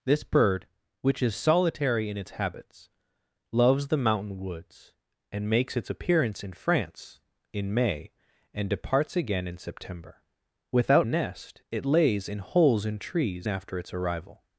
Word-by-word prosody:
This 145 +3 +2
bird, 95 -3 +3 0.4
which 135 +1 +1
is 120 -5 +1
solitary 145 -7 +2
in 105 - -6
its 100 - -8
habits, - - -7 0.6
loves 130 +4 +4
the 155 - +2
mountain 105 -6 0
woods, 90 -3 -11 0.4
and 105 +1 -4
makes 125 +3 +1
its 120 - -3
appearance 155 - +1
in 95 -2 -8
France, - - -2 0.3
in 100 -1 -3
May, 105 -9 0 0.4
and 105 -1 -4
departs 135 - 0
again 100 - -1
in 90 0 -8
September; 85 -1 -12 0.5
without 125 -1 +5
a - - +1
nest, - - -4
it - - -3
lays 135 - +3
in 105 0 -5
holes 115 - +3
in 105 -1 -4
trees 105 - -2
after 95 -2 -4
its 90 0 -9
arrival. 90 -2 -4
105 Hz, 150 wpm, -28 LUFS, 95-135 Hz, 0.6 s, without